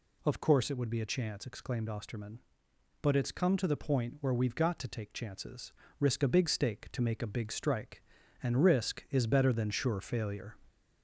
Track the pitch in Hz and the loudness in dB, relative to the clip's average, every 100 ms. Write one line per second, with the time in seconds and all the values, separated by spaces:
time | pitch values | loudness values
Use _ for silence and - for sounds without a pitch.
0 | _ _ 156 131 - 139 - 127 117 113 | _ _ -2 -2 4 4 2 -4 -2 -4
1 | 110 - 110 101 123 - - 120 110 104 | -4 -4 -4 -6 -12 -12 -6 -4 -4 -6
2 | - 104 104 113 _ _ _ _ _ _ | -8 -10 -10 -14 _ _ _ _ _ _
3 | 147 139 135 - 180 190 170 143 - 135 | 2 2 0 0 2 2 2 0 2 0
4 | 120 147 139 123 127 - 165 175 127 - | 0 -2 0 2 2 2 0 0 -8 -8
5 | 104 - 110 95 - 117 - _ - _ | -10 -8 -8 -8 -12 -12 -16 _ -20 _
6 | 143 - 131 180 170 - 127 104 - - | 0 2 4 4 2 0 0 -2 -10 -2
7 | 117 110 110 117 107 - 156 117 - - | -2 0 -4 -4 -4 -4 -2 -2 -4 -18
8 | _ _ _ _ 123 120 180 131 - - | _ _ _ _ 0 4 6 6 2 -8
9 | - 135 113 135 131 113 107 - 127 101 | -2 0 4 4 4 2 0 0 -2 -2
10 | - 117 107 101 107 - - _ _ _ | -2 -2 -2 -4 -10 -16 -20 _ _ _